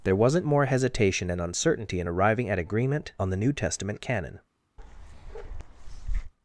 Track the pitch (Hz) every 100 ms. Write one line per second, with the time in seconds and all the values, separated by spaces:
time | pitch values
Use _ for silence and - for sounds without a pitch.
0 | 98 95 120 165 151 143 131 131 127 -
1 | 98 - 90 87 85 87 165 113 104 90
2 | 87 87 101 110 110 98 85 107 131 147
3 | - - 95 92 117 143 98 - 98 107
4 | - 113 78 - _ _ _ - - -
5 | - - - - - - - - - -
6 | - - - _